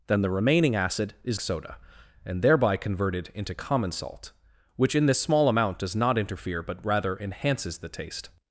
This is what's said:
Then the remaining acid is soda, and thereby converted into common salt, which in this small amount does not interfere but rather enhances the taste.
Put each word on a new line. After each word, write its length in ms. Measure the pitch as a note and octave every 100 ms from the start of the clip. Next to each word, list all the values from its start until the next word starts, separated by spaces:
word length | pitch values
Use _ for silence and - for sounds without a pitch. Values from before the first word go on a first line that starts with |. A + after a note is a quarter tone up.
| -
Then 140 | G#2
the 80 | G2
remaining 460 | F#2+ A#2 E3 D#3
acid 380 | G#2+ F#2 - G#2 -
is 160 | - G#2
soda, 380 | - E2 - - - - - - -
and 160 | F2+
thereby 340 | A#2+ D#3 A#2 G2
converted 540 | G#2+ F#2 G2 F2+ E2
into 200 | G#2 G2+
common 380 | F2+ - C3+ F#2+
salt, 400 | - - - - _ _ _ _ -
which 200 | B2+ D3+
in 100 | D3
this 140 | B2+
small 280 | - D3+ C#3+
amount 300 | A2+ G#2+ F2+
does 180 | F#2+ G#2
not 220 | A#2+ A2+
interfere 440 | G2+ F#2 F#2 E2+
but 220 | E2+ F#2
rather 320 | G#2+ G#2 F#2+ F#2+
enhances 600 | G2+ - C#3+ - F2+ -
the 100 | E2+
taste. 420 | - D#2 - - _ _